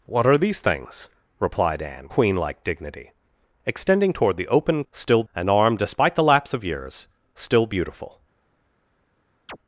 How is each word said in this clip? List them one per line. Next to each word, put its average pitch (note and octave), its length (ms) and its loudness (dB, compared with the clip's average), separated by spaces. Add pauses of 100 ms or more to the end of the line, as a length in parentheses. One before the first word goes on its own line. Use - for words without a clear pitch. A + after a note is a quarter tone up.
"What A#2 200 0
are C#3 120 6
these F#3+ 220 0
things?" - 500 -4 (300)
replied E2+ 440 0
Anne, C#2 240 -14
queen G2 300 2
like D2+ 280 -4
dignity, D2+ 480 -8 (540)
extending F#3+ 460 0
toward G2+ 240 2
the F#2 120 -6
open D3+ 440 0
still A2+ 320 0 (100)
an F2 140 -2
arm, G#2+ 280 4
despite C3 380 0
the E3 80 2
lapse C#3+ 320 2
of A#2 100 -8
years, C#2 440 -8 (260)
still A#2 320 2
beautiful. - 540 -6 (1500)